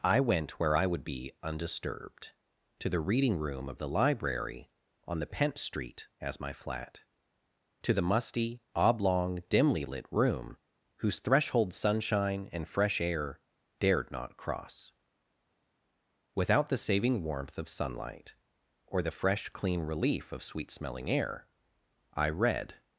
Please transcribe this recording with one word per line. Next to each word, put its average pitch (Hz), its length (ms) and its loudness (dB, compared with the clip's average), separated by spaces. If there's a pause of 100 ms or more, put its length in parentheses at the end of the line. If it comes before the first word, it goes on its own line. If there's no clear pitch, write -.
I 95 160 4
went 95 400 2
where 78 160 4
I 85 140 4
would 85 160 0
be 65 300 -8 (100)
undisturbed, - 880 -6 (480)
to - 100 -2
the 85 120 2
reading 110 360 2
room 69 320 -2
of 64 100 -8
the 73 100 -4
library 71 800 0 (400)
on 85 100 -2
the 76 80 -2
pent - 320 -2
street - 480 -6 (140)
as 71 180 -4
my 69 140 -6
flat. 64 480 -10 (840)
To 117 100 2
the 92 100 4
musty, 117 580 0 (160)
oblong, 92 720 2
dimly 107 360 4
lit 65 260 -8
room 73 460 0 (400)
whose 107 220 0
threshold 117 540 2
sunshine 101 800 0
and 82 140 -4
fresh 101 340 0
air 78 400 -2 (400)
dared 90 300 2
not 62 260 -8
cross. - 560 -4 (1400)
Without 107 340 2
the 127 80 2
saving 107 460 2
warmth 69 340 -4
of 82 120 -4
sunlight 58 680 -6 (540)
or 92 120 0
the 80 120 -2
fresh, - 360 0
clean 90 320 -2
relief 80 520 -2
of 67 100 -8
sweet - 280 -6
smelling 64 380 -6
air, 98 380 -2 (680)
I 76 160 0
read. 80 460 -2 (240)